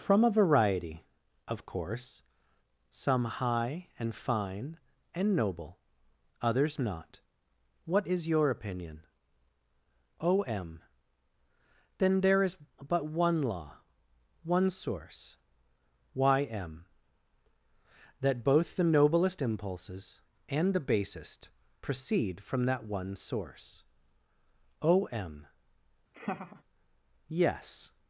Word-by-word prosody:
From 200 +3 +6
a 235 - +6
variety, 105 - +4 0.4
of - - -6
course, 120 +5 -6 0.7
some 130 -3 +1
high 120 +8 -2
and 115 -1 -3
fine 110 - -3 0.3
and 195 +3 +2
noble, 90 - -2 0.6
others 135 +6 +2
not. 100 - -5 0.7
What 200 +5 +2
is 180 -3 -1
your 155 -2 +4
opinion? 90 -9 -6 1.2
O 180 +4 +3
M. 90 - -6 1.2
Then 190 0 +4
there 195 0 +6
is 190 -1 0 0.3
but 175 -1 +1
one 165 0 +2
law, 90 - -4 0.7
one 180 +3 +3
source. 120 - -7 0.8
Y 135 +1 +4
M. 90 - -9 1.3
That 135 -3 +1
both 145 +6 +3
the 170 -3 +4
noblest 170 +5 +5
impulses 95 - -5 0.3
and 165 +7 +2
the 185 -7 -1
basest 100 -2 -2 0.3
proceed 120 -8 -1
from 125 +4 -2
that 125 -2 0
one 100 -2 -5
source? - - -6 1.0
O 180 +5 +5
M. 85 -10 -7 1.8
Yes. - - -1
130 Hz, 95 wpm, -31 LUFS, 100-170 Hz, 1.8 s, From